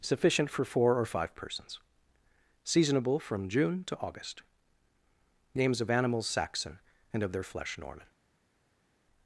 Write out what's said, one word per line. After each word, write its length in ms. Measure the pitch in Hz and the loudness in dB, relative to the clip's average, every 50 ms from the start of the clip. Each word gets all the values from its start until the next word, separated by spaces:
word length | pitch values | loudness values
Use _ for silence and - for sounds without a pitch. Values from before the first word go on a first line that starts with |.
Sufficient 480 | - - 139 - - 175 - - 151 143 | 0 0 0 4 4 4 4 4 0 0
for 160 | - - 131 | 0 -4 -4
four 340 | - - 135 120 120 123 123 | 0 2 4 4 6 6 4
or 60 | 113 | 0
five 300 | - - 92 82 - _ | -2 -2 -4 -4 -4 _
persons. 440 | - - - - - - - - - _ _ _ _ _ _ _ _ _ _ _ _ _ _ _ _ _ | -12 -12 -10 -10 -12 -12 -14 -18 -18 _ _ _ _ _ _ _ _ _ _ _ _ _ _ _ _ _
Seasonable 560 | - - 170 165 143 139 135 120 127 135 156 | 2 4 4 6 6 4 2 4 2 0 0
from 280 | - - 113 98 98 | -2 -4 -4 -4 -4
June 360 | 92 101 131 156 170 175 185 180 | 0 2 2 2 2 0 -4 -6
to 120 | - - - | -8 -6 -6
August. 420 | - 90 - - - - - - - _ _ _ _ _ _ _ _ _ _ _ _ _ _ _ _ _ _ _ _ _ _ | -6 -8 -8 -10 -14 -14 -14 -16 -20 _ _ _ _ _ _ _ _ _ _ _ _ _ _ _ _ _ _ _ _ _ _
NAMES 280 | 131 131 131 123 113 | 0 2 2 2 0
OF 80 | 117 104 | 2 2
ANIMALS 380 | 120 123 127 120 120 113 107 | 2 2 2 2 0 0 -2
SAXON, 520 | - - - 82 - - - - 76 76 - _ _ _ _ _ _ | -2 -2 -2 -2 -2 -6 -8 -8 -8 -12 -16 _ _ _ _ _ _
AND 120 | - 110 104 | -4 -2 -2
OF 100 | 92 90 | -2 -2
THEIR 100 | 95 92 | -6 -6
FLESH 340 | - - - - - - | -6 -8 -8 -8 -8 -10
NORMAN. 280 | - - 69 71 - - _ _ _ _ _ _ _ _ _ _ _ _ _ _ _ _ _ _ _ _ _ _ _ _ | -10 -12 -14 -14 -16 -20 _ _ _ _ _ _ _ _ _ _ _ _ _ _ _ _ _ _ _ _ _ _ _ _